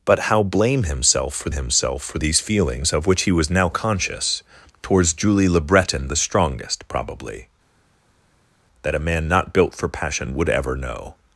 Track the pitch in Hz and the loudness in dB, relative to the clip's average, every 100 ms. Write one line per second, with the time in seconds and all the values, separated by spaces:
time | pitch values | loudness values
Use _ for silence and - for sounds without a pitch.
0 | - 98 - 107 101 95 117 139 87 67 | 4 2 4 2 2 2 2 2 -2 0
1 | 60 62 67 - - 71 62 - 62 64 | 2 2 -2 -6 -6 -4 -2 -2 -2 -6
2 | - 80 78 76 - 107 76 62 69 78 | -6 -2 0 0 0 0 0 -2 -2 0
3 | 87 92 - 85 78 90 90 - 113 98 | 2 0 2 2 2 2 2 0 -2 -2
4 | - - - - _ - - _ - 95 | -4 -6 -6 -6 _ -20 -20 _ 2 4
5 | 87 - 104 101 95 85 76 95 90 - | 4 0 2 4 4 2 4 4 4 -4
6 | 67 69 - 107 80 62 - - - 62 | -2 -2 0 2 0 -2 -8 -10 -6 -8
7 | - - 58 52 - _ _ _ _ _ | -8 -12 -12 -14 -18 _ _ _ _ _
8 | _ _ _ _ _ _ _ _ 73 73 | _ _ _ _ _ _ _ _ -4 -4
9 | 78 85 80 90 - 95 87 - 87 - | -2 -2 2 0 2 2 2 0 -6 -4
10 | 73 - 60 65 - 62 65 64 64 50 | -6 -6 -6 -2 0 0 -2 -6 -6 -10
11 | 50 - _ | -14 -20 _